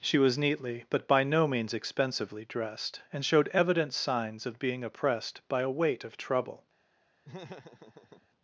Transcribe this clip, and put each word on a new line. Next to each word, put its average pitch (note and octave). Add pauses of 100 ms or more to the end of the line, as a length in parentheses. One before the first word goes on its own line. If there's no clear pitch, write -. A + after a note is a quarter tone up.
She -
was C3+
neatly C#3
but -
by C3+
no D3+
means A#2
expensively A2+
dressed, A2 (120)
and C#3
showed D3+
evident E3+
signs A2+
of B2
being B2+
oppressed A#2
by B2+
a C3
weight C#3
of A2
trouble. - (1800)